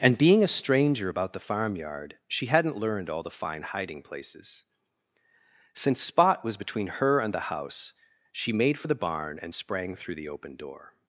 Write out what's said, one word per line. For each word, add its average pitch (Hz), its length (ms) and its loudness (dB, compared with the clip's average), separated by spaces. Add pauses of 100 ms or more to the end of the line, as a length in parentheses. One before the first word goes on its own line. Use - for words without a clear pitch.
And 123 140 8
being 190 260 8
a 185 40 4
stranger 135 640 2
about 92 260 -4
the 95 60 -8
farmyard, 80 760 -4 (100)
she - 200 -4
hadn't 156 320 2
learned 104 320 -2
all 80 120 -2
the 101 80 -8
fine 78 340 -6
hiding 82 380 -6
places. - 600 -12 (1080)
Since - 260 2
Spot - 420 4
was 113 140 -4
between 104 300 -4
her 135 340 2
and 107 140 -2
the 87 60 -2
house, - 520 -6 (400)
she - 220 -4
made 135 240 4
for - 100 -10
the 151 80 0
barn 78 480 -2
and 85 140 -6
sprang 92 420 -4
through 87 220 -8
the 76 100 -10
open 73 300 -10
door. 71 380 -14 (140)